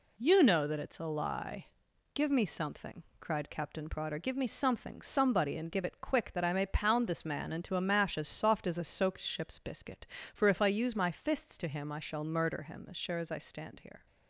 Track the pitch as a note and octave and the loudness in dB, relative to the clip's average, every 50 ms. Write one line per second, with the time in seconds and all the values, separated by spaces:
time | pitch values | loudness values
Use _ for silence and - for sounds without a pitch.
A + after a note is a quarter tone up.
0 | _ _ _ - A3+ D4+ F#4+ G4+ D#4+ A3 F3 D#3 D3 D3 D3+ D3 C#3+ - - - | _ _ _ 0 6 6 8 10 10 8 8 6 4 2 -2 -2 -4 -8 -8 -6
1 | E3+ D#3+ D#3 D3+ D3 C#3+ C3+ B2 - - - F#3+ - - _ _ _ _ _ _ | -4 -4 -2 -2 -2 -2 -2 -4 -4 -6 -8 -10 -12 -16 _ _ _ _ _ _
2 | _ _ _ - D4 C#4+ C#4+ C4 A3 - - - D#3+ D3 C#3+ - - - - - | _ _ _ 0 2 4 4 2 2 2 0 -4 -4 -4 -4 -8 -12 -12 -12 -14
3 | - - _ _ - - D#3+ D3+ D3 - - - D3+ - - D#3+ D3+ D#3 - D#3 | -18 -20 _ _ -4 -2 -2 -2 -2 -4 -6 -6 -6 -6 -6 -8 -6 -4 -4 -4
4 | D#3 D#3 D3+ D#3 - B3+ B3+ C4+ C4+ A3+ - - - C4 B3 - - - - - | -4 -4 -4 -2 -4 -4 -2 0 -2 -2 -2 2 2 2 2 0 -4 -12 -12 -10
5 | - - - C#4 C4+ C4 A3+ F#3+ D3+ C#3+ C#3+ D3 E3 E3 - G3 F3 - - _ | -8 -2 2 2 4 4 4 4 2 2 0 -4 -6 -4 -4 -2 -4 -4 -6 _
6 | - - - A#3+ - - - F3+ F3 F3 F3+ F#3+ G3 - - - - G#3+ A#3 A#3+ | -4 2 2 2 2 0 -4 -2 0 0 2 0 0 2 0 2 4 4 4 4
7 | A#3+ G3 E3+ - - D#3+ D3 C#3+ C#3 D3+ D#3+ E3 F3 - F#3+ F3+ F#3 G3 G3+ G#3 | 2 0 -2 -2 -2 -4 -4 -2 -2 -4 -4 -4 -2 -2 -2 0 2 4 4 4
8 | G3+ F#3 - D#3 D3+ - - - - G#3+ A3 G3+ - F#3 D#3+ F3 E3 - - - | 2 2 0 -2 -2 -2 -2 2 4 4 4 4 0 -2 -2 -2 -4 -4 0 2
9 | F#3 F#3+ - - - - - - D#3+ - - - _ - - - - - - _ | 2 2 0 -2 -6 -6 -4 -4 -6 -8 -8 -10 _ -8 -8 -8 -10 -10 -12 _
10 | - - - - - - - - G#3+ G#3 F#3 - G#3 G3+ G3+ G#3 A#3+ B3+ G#3+ G#3+ | -14 -16 -14 -14 -14 -14 -2 4 4 4 6 6 2 2 2 2 0 0 0 0
11 | F3+ F3 D#3+ - - D4+ D#4 - - - - - - D#3 C3 D3 C#3+ D3+ D3 D3+ | 0 0 -2 -2 -2 -2 -2 -2 -2 -12 -8 -6 -6 -4 -4 -4 -4 -4 -6 -6
12 | - - - D3+ D3+ D#3 D#3+ E3 E3 E3 - - C#3 D#3 - - - - E3 - | -6 -4 -4 -4 -2 0 0 2 2 0 0 -4 -8 -10 -12 -12 -12 -10 -8 -6
13 | - - F3 E3+ E3+ E3 D#3+ D#3 - - - - D#3 - - - - - - - | -4 -4 -2 -4 -2 -4 -4 -6 -6 -8 -8 -8 -10 -10 -14 -16 -18 -18 -20 -20
14 | _ _ _ _ _ | _ _ _ _ _